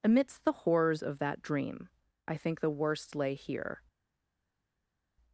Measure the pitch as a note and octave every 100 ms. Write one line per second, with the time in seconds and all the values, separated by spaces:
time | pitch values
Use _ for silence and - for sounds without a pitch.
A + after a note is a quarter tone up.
0 | - A#3+ C#4 - - D4 - E3+ D#3+ D#3
1 | - C#3 C#3+ - - C#3+ - - F#3 _
2 | _ _ - D#3+ E3 D#3+ D#3+ C#3+ D3+ D3+
3 | - D3 C#3 C#3 - C3 - - _ _
4 | _ _ _ _ _ _ _ _ _ _
5 | _ _ _